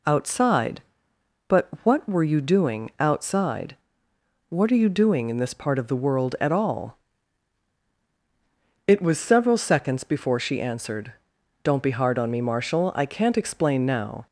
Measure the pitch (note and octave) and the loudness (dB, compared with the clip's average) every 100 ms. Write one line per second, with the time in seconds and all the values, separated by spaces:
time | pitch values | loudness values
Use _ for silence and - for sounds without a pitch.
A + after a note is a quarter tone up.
0 | - D3 - - B3 D#3 A#2 - _ _ | 2 0 -2 0 2 2 0 -8 _ _
1 | _ _ _ _ _ F#3 - - A3 C#4+ | _ _ _ _ _ 0 0 -2 2 2
2 | - F#3 D#3 D3+ C#3 G3 D#3 A2 A2+ _ | 0 0 2 0 2 2 2 -2 -8 _
3 | D3+ - - G3 F3+ G#2+ - - _ _ | 0 0 -2 -2 -2 -4 -10 -14 _ _
4 | _ _ _ _ _ E3+ A3 B3 A3 F#3 | _ _ _ _ _ -2 2 4 2 4
5 | A3 D#3+ A#2 A#2+ B2 - D3 C3+ A#2 C3 | 2 2 -2 -2 -4 -4 -2 -2 -2 -2
6 | C#3 C3 B2+ - D3 F3 G#3+ G#2+ - - | 0 0 -2 -2 0 0 -2 -4 -8 -16
7 | _ _ _ _ _ _ _ _ _ _ | _ _ _ _ _ _ _ _ _ _
8 | _ _ _ _ _ _ _ _ - G3+ | _ _ _ _ _ _ _ _ 2 4
9 | E3+ D#3 - A#3 A#3+ A#3 - D#3 - C3 | 4 0 4 4 4 0 2 0 0 -6
10 | - D3 C#3 A#2+ - A2+ B2 A#2 - G#2+ | -4 -4 -2 -2 -2 -4 -4 -6 -8 -10
11 | G#2+ - _ _ _ _ - C#3 C3+ A#2+ | -10 -20 _ _ _ _ -2 0 0 0
12 | B2+ B2 A#2 A#2+ A#2+ A#2 - D#3+ F3+ - | 0 0 -2 -2 -2 -4 -2 -2 0 -2
13 | C#3+ - A3+ A#3+ - - D#3 C3+ B2+ B2 | -4 0 0 0 -4 -2 0 2 0 -2
14 | G#2 A#2 - | -4 -10 -14